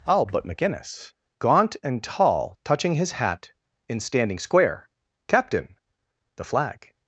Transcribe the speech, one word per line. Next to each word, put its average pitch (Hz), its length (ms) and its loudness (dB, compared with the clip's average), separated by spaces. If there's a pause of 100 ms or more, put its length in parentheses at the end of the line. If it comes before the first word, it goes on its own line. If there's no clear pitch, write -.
All 175 180 4
but 101 200 -2
McGinnis. - 680 -6 (260)
Gaunt 175 440 4
and 127 200 -4
tall, 95 600 0
Touching 160 320 0
his 175 180 0
hat, - 380 -4 (380)
in 113 100 -4
standing 107 400 -2
square: - 500 0 (380)
"Captain, 151 480 0 (640)
the - 80 -12
Flag." - 480 -4 (140)